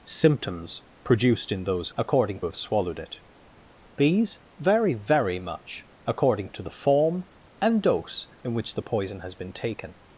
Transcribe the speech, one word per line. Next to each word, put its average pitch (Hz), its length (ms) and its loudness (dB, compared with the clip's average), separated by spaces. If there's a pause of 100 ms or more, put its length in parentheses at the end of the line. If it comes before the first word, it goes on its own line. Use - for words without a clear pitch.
Symptoms 95 800 0 (200)
produced 117 480 4
in 95 120 -2
those 90 340 -2
according 107 480 0
have 85 120 -4
swallowed 87 420 -2
it. - 220 -12 (760)
These 175 420 2 (180)
vary 196 360 2
very 104 460 2
much, - 460 -10 (200)
according 110 460 0
to - 100 -10
the 90 80 -8
form 160 560 0 (340)
and 220 220 2
dose - 460 -2 (160)
in 120 100 -2
which 113 200 -4
the - 80 -4
poison 98 380 -2
has 92 140 -10
been 92 180 -10
taken. - 440 -8 (220)